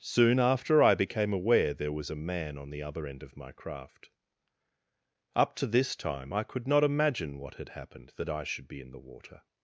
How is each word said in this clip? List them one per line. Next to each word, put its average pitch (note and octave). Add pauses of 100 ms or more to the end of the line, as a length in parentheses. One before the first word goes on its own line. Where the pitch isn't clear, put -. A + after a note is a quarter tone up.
Soon A#2+
after C3
I A2
became G#2
aware F#2
there D2
was D2+
a D#2+
man D#2
on C#2+
the D2
other D2+
end C#2
of C#2
my C2
craft. - (1300)
Up B2+
to -
this B2
time C#2
I G#2
could A#2+
not C#3+
imagine C#3
what C#2
had -
happened C2+
that D#2+
I D2+
should C2+
be C#2
in B1+
the C2
water. C2 (220)